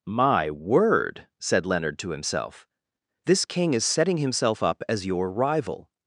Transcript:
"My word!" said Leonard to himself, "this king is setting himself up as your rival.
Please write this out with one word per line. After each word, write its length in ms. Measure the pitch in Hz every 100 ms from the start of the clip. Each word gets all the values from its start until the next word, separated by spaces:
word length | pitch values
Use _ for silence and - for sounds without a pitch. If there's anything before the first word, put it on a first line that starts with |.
"My 440 | - 113 135 107 78
word!" 760 | 76 82 139 220 117 50 - - _
said 260 | - 101 87
Leonard 320 | 90 80 73
to 100 | 95
himself, 560 | 73 76 80 52 - _ _ _ _ _ _ -
"this 180 | 190
king 300 | - 180 175
is 100 | 120
setting 340 | - - 170 170
himself 440 | 139 120 120 110
up 200 | 90 80 -
as 180 | 107 92
your 240 | 90 92
rival. 600 | 98 135 156 107 - - _